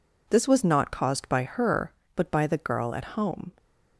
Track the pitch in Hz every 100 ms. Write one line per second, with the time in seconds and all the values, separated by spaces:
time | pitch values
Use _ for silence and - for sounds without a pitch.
0 | _ _ _ 220 - 262 175 143 - -
1 | 131 139 - 127 127 - 233 156 - _
2 | _ - 175 156 151 160 - 120 120 123
3 | - - 208 - - _ _ _ _